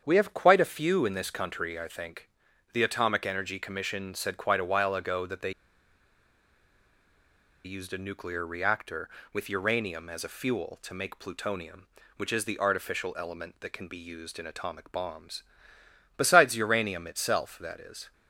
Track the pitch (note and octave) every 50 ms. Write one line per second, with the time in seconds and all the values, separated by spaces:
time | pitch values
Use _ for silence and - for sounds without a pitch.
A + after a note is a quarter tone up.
0 | _ C#3+ E3 G3 G#3+ - _ - - F3 G3 F#3+ E3 - - - D3+ E3 F#3+ F#3+
1 | C3 G2+ F#2+ F#2+ F2+ - - - F#2+ F2 - - E2+ E2 E2 E2 E2 D#2+ - -
2 | E2+ E2 E2 - - _ _ _ _ _ _ _ _ _ - A#2+ A2+ A2 - A#2+
3 | A#2+ A2 G#2 G2+ - G2 F#2+ F#2+ G2 F#2 F#2 F#2+ - - G2 F#2+ F#2+ - - G2
4 | G2 F#2+ F2+ - - G2+ F#2 - - G#2 G2+ F#2+ F2+ F2 G2 G2 G2+ G2 G2 F#2+
5 | F2 F#2 F#2 F#2 F#2 F2+ F#2+ - - F#2+ F#2+ _ _ _ _ _ _ _ _ _
6 | _ _ _ _ _ _ _ _ _ _ _ _ _ _ _ _ _ _ _ _
7 | _ _ _ _ _ _ _ _ _ _ _ _ - F#2+ F#2+ G2 F#2 F#2 F#2+ F#2
8 | F#2+ G2 G2 - - F2+ F2 F2 E2+ E2 E2+ F2 F#2 G2+ G#2+ - - - E2+ D#2+
9 | E2+ - - - - - - G#2 - - G2+ F#2+ F#2 G#2+ A#2 A#2 G#2+ F#2+ E2 D#2+
10 | E2 E2+ E2+ E2 - E2 - - - B2+ B2 G2 E2 - - - - - F#2 F#2
11 | F#2+ G2 - _ - G2 E2+ - - G#2+ G2+ F#2 E2 D#2 E2+ F2+ F#2+ _ _ -
12 | - - _ - G#2 - A#2 A2+ G#2 A2+ G#2 - G2+ G2 G2 F#2+ - - F2+ -
13 | - F#2 - E2+ F2 E2+ E2+ E2 E2 F2 - _ - F#2+ - - F#2+ E2+ F2+ F2
14 | E2+ E2+ E2+ E2 E2 E2 - - E2 D#2+ - - - F2+ D#2+ D#2 - - - F2+
15 | F2+ F2 D#2+ D#2+ E2+ F2 - - - _ _ _ - - - - - - - _
16 | _ _ _ - C#3 - F#3 F3 D3+ A#2+ A2+ A2+ A2 G#2+ A2+ A2+ A2 G#2 F#2 E2+
17 | E2+ E2+ - - - - A2 F2 - - - - E2+ E2 E2+ - - - - -
18 | - - _ _ _